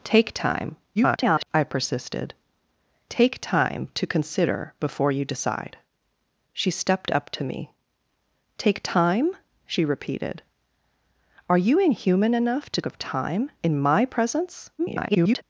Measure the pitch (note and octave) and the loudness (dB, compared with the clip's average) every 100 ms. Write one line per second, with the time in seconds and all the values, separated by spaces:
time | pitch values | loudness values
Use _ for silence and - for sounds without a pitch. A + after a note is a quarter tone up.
0 | - A3 A3 - - - - D#3 _ G3+ | 4 4 4 -2 -2 -2 -6 -10 _ 2
1 | C#3 A#2+ A#3 D#3 - D#3 C#3 C3+ - B2+ | 2 2 2 0 2 0 0 -2 -2 -6
2 | - - C#3 - _ _ _ _ _ _ | -4 -8 -8 -12 _ _ _ _ _ _
3 | _ - B3+ - - E3 C3 - - - | _ 2 2 2 -2 0 2 -2 -8 -4
4 | - D#3 D3+ - E3+ - - _ D3 - | 0 0 0 0 0 0 -6 _ -6 0
5 | C#3+ C#3 C3+ C3 B2 - - - _ _ | 0 0 -4 -4 -4 -4 -8 -16 _ _
6 | _ _ _ _ _ - F#3 - - F#3+ | _ _ _ _ _ -4 -4 -2 -2 -2
7 | - D3 - - C3 - - _ _ _ | 0 -4 -4 -8 -6 -6 -12 _ _ _
8 | _ _ _ _ _ - G#3+ G3 - F#3 | _ _ _ _ _ -2 -2 -2 0 2
9 | E3+ G3 D#4+ F#4+ _ _ _ - D3+ C#3 | 2 2 0 -4 _ _ _ -2 0 -2
10 | - - - - _ _ _ _ _ _ | -4 -6 -6 -10 _ _ _ _ _ _
11 | _ _ _ _ - F3+ F#3+ D#4 F#4+ G#3+ | _ _ _ _ 2 2 4 4 4 2
12 | - F#3 G#3+ A#3+ A#3+ C4 - - - - | 2 2 4 2 0 -2 -4 -6 -6 -8
13 | - C3 C3 F3 C#4 _ E3 D3 C#3+ D#3+ | -8 -6 -2 -2 -4 _ 0 2 4 4
14 | B3+ - A3+ D4 F4+ - - - F4+ - | 2 0 0 -2 -4 -10 -20 -6 -4 -4
15 | - G3+ E3+ B3 | 0 2 2 0